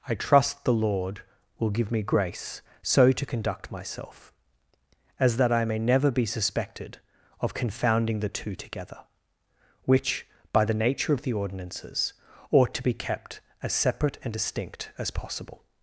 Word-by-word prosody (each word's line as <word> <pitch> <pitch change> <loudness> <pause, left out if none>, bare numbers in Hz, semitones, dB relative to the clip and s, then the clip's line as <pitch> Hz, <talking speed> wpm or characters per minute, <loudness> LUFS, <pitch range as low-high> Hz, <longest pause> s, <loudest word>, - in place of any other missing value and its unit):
I 115 - 0
trust 140 +5 +4
the 125 - +5
Lord 100 -3 -1 0.4
will 115 - +1
give 110 +1 -1
me 115 -2 +1
grace 100 -3 -1 0.2
so 130 0 +7
to 135 +2 -2
conduct 120 -6 -4
myself, - - -10 0.9
as 125 -3 +4
that 125 -2 +4
I 115 -1 +3
may 110 -1 -1
never 130 +5 +4
be 125 -2 +1
suspected 110 -1 -2 0.4
of - - -2
confounding 115 -2 +1
the 105 -1 -2
two 105 -1 -5
together, - - -10 0.8
which, 130 0 +2 0.2
by 110 - +5
the 110 - +1
nature 120 +7 +1
of 130 - 0
the 130 -4 -2
ordinances, 95 -3 -3 0.4
ought - - +6
to - - -4
be - - +2
kept - - -6 0.2
as - - -2
separate 150 -2 +2
and 115 - -4
distinct 110 - -4
as - - -3
possible. - - -8
115 Hz, 155 wpm, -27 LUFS, 105-130 Hz, 0.9 s, so